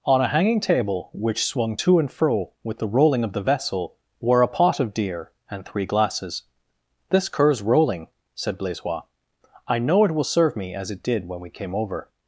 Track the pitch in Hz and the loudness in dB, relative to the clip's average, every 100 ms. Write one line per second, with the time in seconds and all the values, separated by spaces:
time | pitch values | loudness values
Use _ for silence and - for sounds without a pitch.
0 | - 131 120 147 202 226 - 147 104 92 | 4 2 4 2 2 0 2 0 0 -4
1 | - 95 110 110 - - 113 107 - 180 | -6 -4 -4 -2 -4 -2 -2 0 4 4
2 | 143 - 156 110 90 _ 113 107 107 117 | 2 0 0 0 -2 _ -8 -4 -2 4
3 | 156 127 113 101 92 139 - 95 87 _ | 4 2 -2 -2 -2 -2 -2 -6 -6 _
4 | _ _ 117 123 123 - 175 - 117 110 | _ _ 2 4 2 4 2 2 -2 -2
5 | 101 85 80 _ _ 98 95 104 95 107 | -2 -4 -10 _ _ -12 -6 -6 0 0
6 | 107 - 90 - _ _ _ _ _ _ | 0 -2 -10 -12 _ _ _ _ _ _
7 | _ 190 185 - 147 123 101 135 147 87 | _ 0 0 2 2 2 2 4 2 -2
8 | 78 _ _ - - 92 95 87 90 80 | -10 _ _ -8 -6 -4 -6 -6 -6 -6
9 | - _ _ _ _ - - 120 123 190 | -10 _ _ _ _ -20 -4 -2 2 2
10 | 208 156 139 170 165 - 92 95 98 101 | 2 0 0 2 2 0 -6 -6 -8 -6
11 | - 113 87 90 87 - 95 98 110 87 | -2 -2 -2 -10 -10 -10 -6 -4 -4 -6
12 | - _ | -10 _